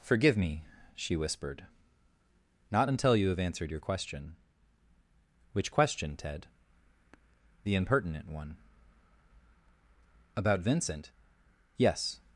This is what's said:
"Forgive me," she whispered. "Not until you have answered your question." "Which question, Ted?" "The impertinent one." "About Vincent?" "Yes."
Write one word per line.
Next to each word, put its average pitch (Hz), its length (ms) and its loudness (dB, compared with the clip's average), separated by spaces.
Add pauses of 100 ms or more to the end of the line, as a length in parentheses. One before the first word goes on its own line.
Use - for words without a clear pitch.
"Forgive 127 340 4
me," 78 280 0 (320)
she - 200 -2
whispered. 73 500 -4 (1040)
"Not 117 180 2
until 131 300 4
you 98 120 4
have 90 100 0
answered 87 320 -4
your 78 100 -6
question." 80 560 -6 (1160)
"Which 98 180 -2
question, 78 460 0
Ted?" 73 300 -10 (1160)
"The 101 100 0
impertinent 92 540 -2
one." 78 280 -10 (1800)
"About 101 240 2
Vincent?" 92 500 -2 (640)
"Yes." - 440 0 (160)